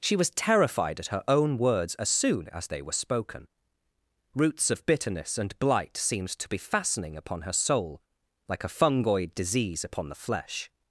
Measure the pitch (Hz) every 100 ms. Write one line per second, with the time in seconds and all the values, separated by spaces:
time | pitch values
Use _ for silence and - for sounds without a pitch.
0 | - 202 175 - - 220 143 - 80 80
1 | 85 98 - 143 151 127 123 104 85 -
2 | 104 - 269 131 76 82 - 73 71 -
3 | - 120 107 - 85 _ _ _ _ _
4 | _ _ _ 127 156 - - 113 - 151
5 | - 87 - - 101 - 139 117 80 -
6 | - 104 92 - - 101 - 104 90 -
7 | 80 78 - 87 82 - - 135 85 71
8 | _ _ _ _ - 95 95 - 160 135
9 | 113 98 85 - 90 123 104 82 87 -
10 | 76 71 - 101 - - - _ _